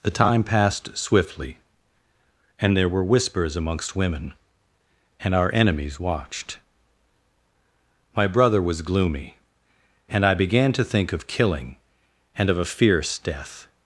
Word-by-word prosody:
The - - -1
time 115 -2 +3
passed 105 -2 0
swiftly... - - -1 1.0
and 100 0 +3
there 95 -1 +3
were 95 +1 -1
whispers 105 -8 +1
amongst 80 0 -5
women 90 -7 -3 0.9
and 95 -2 -1
our 90 0 +2
enemies 75 -11 +1
watched 85 -6 -6 1.6
my 100 -1 +3
brother 110 0 +4
was 85 -2 -3
gloomy, 90 -4 -2 0.7
and 100 0 +2
I 95 - +6
began 120 +8 +3
to 125 - +1
think 105 -7 -1
of - - -7
killing 65 +1 -1 0.6
and 100 -1 0
of 95 - +2
a 90 - -1
fierce - - +2
death. - - -9
95 Hz, 130 wpm, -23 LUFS, 85-105 Hz, 1.6 s, I